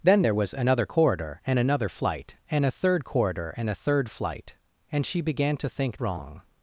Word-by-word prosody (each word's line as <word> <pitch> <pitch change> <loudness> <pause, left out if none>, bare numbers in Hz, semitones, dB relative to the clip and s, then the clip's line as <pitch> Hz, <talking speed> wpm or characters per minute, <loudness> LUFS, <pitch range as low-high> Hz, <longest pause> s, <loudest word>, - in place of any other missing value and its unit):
Then 190 +2 +7
there 110 -10 +3
was 105 -2 0
another 125 -3 +2
corridor 90 - +1
and 130 -2 +2
another 125 -5 +2
flight, - - -4
and 145 -2 +2
a 130 - +2
third 180 -2 +1
corridor 90 - -1
and 115 -2 -2
a 105 - -2
third 140 -5 0
flight, - - -7 0.4
and 145 -2 +1
she 175 - 0
began 145 -2 0
to 140 -1 -3
think 135 -1 -3
wrong. 85 - -6
130 Hz, 200 wpm, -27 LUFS, 105-145 Hz, 0.4 s, Then